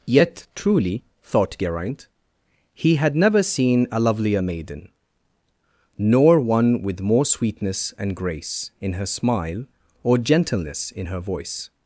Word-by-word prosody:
Yet 140 +7 +3
truly, 125 - 0 0.2
thought - - 0
Geraint, 90 +8 -5 0.7
he 165 +1 +2
had 150 -1 +1
never 210 +4 +5
seen 125 -10 +2
a 115 - -2
lovelier 110 -3 +1
maiden, 85 -5 -7 1.1
nor 130 +11 +6
one 120 -1 +2
with 95 -1 -6
more 115 +8 +3
sweetness 105 -7 -1
and 100 -2 -4
grace 90 -4 -5
in 95 -1 -5
her 100 +2 -5
smile 100 0 -2 0.4
or 125 +1 +4
gentleness 120 - 0
in 95 - -9
her 90 +1 -7
voice. 90 +1 -7
110 Hz, 130 wpm, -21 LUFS, 95-130 Hz, 1.1 s, nor